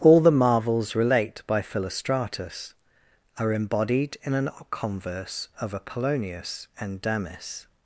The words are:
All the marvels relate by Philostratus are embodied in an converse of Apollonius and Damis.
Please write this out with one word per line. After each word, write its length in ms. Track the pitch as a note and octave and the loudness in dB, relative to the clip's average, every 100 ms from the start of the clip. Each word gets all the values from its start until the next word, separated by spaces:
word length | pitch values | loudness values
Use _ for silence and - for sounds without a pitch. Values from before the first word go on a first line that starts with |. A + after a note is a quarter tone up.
All 180 | D#3+ E3 | 10 10
the 120 | D#3+ | 8
marvels 640 | C#3+ B2 A#2 A2+ A#2 G#2 | 6 6 4 2 -2 0
relate 480 | A2+ A#2 B2+ A2 - | 0 2 2 0 -8
by 160 | - G#2+ | -4 -4
Philostratus 1120 | - G#2+ F#2 - - C3+ A2+ - F2 - - _ _ _ _ _ _ - | -2 -4 -4 -6 -2 -2 -2 -8 -12 -12 -18 _ _ _ _ _ _ -4
are 160 | A2 | -2
embodied 640 | G#2+ G#2 G#2+ G#2+ B2+ C#3+ - | -2 0 -2 0 0 -2 -8
in 100 | C#3+ | -4
an 160 | C3+ C#3 - - | -2 -2 -8 -12
converse 800 | - G#2+ G2 F#2 F2+ F#2 - - - | -8 -6 -6 -8 -10 -10 -12 -12 -10
of 160 | A2 | -8
Apollonius 920 | G2 - B2 C3 C#3+ G2 F2 - - - - | -8 -10 -6 -2 -2 -6 -8 -12 -14 -16 -12
and 200 | G2+ F#2+ | -10 -6
Damis. 680 | A2 A2 F2 - - - - _ | -4 -4 -6 -10 -14 -16 -18 _